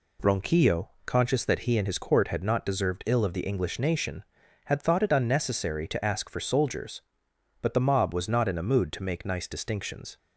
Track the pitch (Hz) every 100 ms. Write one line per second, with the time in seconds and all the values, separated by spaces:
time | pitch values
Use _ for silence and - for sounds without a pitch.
0 | _ _ 98 98 - 175 127 85 - _
1 | - 127 123 123 - 90 120 113 98 -
2 | - 131 95 80 95 117 - 95 95 92
3 | - 123 101 87 - 98 87 - 139 160
4 | - 78 - _ _ _ - 143 - 175
5 | 214 143 120 143 - 120 82 78 80 -
6 | 107 95 - - - 135 147 - - -
7 | _ _ _ _ _ _ 120 127 131 139
8 | 92 87 87 120 110 85 90 131 82 -
9 | 95 87 95 90 - - - 107 - -
10 | - - _